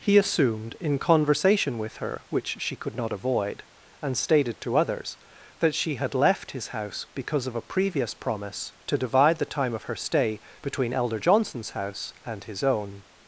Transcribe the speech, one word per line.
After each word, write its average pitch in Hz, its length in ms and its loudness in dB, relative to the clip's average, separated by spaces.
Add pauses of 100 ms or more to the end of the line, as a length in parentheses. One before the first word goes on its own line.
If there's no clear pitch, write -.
He 202 140 6
assumed, 113 640 2
in 147 160 0
conversation 151 800 4
with 107 200 -6
her - 340 -6
which - 280 -2
she - 160 -6
could - 200 -8
not 113 180 -2
avoid, 104 480 -2 (400)
and 135 160 -2
stated 135 440 2
to 120 140 -2
others, 131 420 0 (420)
that 160 160 2
she - 200 -2
had 127 200 -4
left 156 360 2
his - 180 -8
house 107 440 -6
because 135 320 -2
of 120 100 -6
a 117 60 -2
previous 175 540 -2
promise 101 580 -6 (140)
to 143 100 0
divide 131 400 4
the 147 80 -2
time 123 300 -2
of 107 80 -6
her 120 120 -4
stay 117 460 0 (200)
between 127 320 -2
Elder 123 260 -2
Johnson's 160 540 2
house 101 420 -6 (140)
and 107 160 -6
his 110 220 -6
own. 104 400 -2 (240)